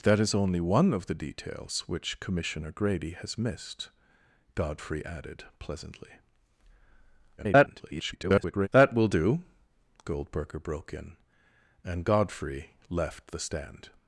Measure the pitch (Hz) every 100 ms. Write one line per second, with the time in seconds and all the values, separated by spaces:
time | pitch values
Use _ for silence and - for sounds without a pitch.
0 | 104 104 107 101 98 87 85 107 190 104
1 | - 80 73 - - - - - - 87
2 | - - - 90 - 78 78 - 104 90
3 | 80 82 - - 117 82 - - - _
4 | _ _ _ _ _ - 78 76 - 78
5 | - 80 65 76 - _ - 76 - -
6 | - - _ _ _ _ - - - -
7 | - - - - 107 135 143 - - 78
8 | - - 92 98 87 101 98 131 135 120
9 | 110 92 87 165 - _ _ _ _ _
10 | - 73 71 - 73 80 80 76 - 78
11 | 78 82 _ _ _ _ _ _ 92 87
12 | 85 104 98 - 73 69 - _ _ 85
13 | 76 - - 80 - 78 69 53 - _